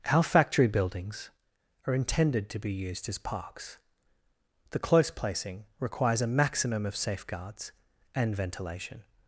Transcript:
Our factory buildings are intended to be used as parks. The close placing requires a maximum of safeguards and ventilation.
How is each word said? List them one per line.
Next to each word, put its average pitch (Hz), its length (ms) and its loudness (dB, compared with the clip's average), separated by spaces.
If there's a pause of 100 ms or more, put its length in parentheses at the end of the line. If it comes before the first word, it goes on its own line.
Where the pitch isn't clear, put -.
Our 156 140 6
factory 147 440 6
buildings 98 600 -2 (580)
are 131 80 0
intended 131 560 2
to 107 80 -4
be 104 140 -4
used 92 360 -6
as 101 100 -6
parks. - 600 -8 (920)
The - 80 -4
close 165 320 6
placing 101 540 -6 (160)
requires 117 400 0
a 117 60 2
maximum 120 600 0
of 98 100 -4
safeguards 95 760 -8 (420)
and 113 200 0
ventilation. 92 680 -6 (240)